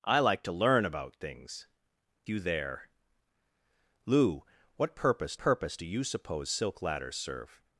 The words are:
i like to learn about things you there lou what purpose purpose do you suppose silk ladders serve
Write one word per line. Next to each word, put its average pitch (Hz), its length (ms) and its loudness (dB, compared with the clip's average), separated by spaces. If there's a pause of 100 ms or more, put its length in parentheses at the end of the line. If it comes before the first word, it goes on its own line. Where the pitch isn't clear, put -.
i 120 140 4
like 110 240 4
to 95 80 -4
learn 110 320 6
about 76 340 -4
things 62 500 -12 (600)
you 107 100 -2
there 78 520 -4 (1120)
lou 110 400 4 (320)
what 151 180 -4
purpose 113 420 0
purpose - 400 0
do 85 100 -12
you 110 180 -4
suppose 78 460 -6
silk - 320 -4
ladders 69 340 -4
serve - 460 -10 (180)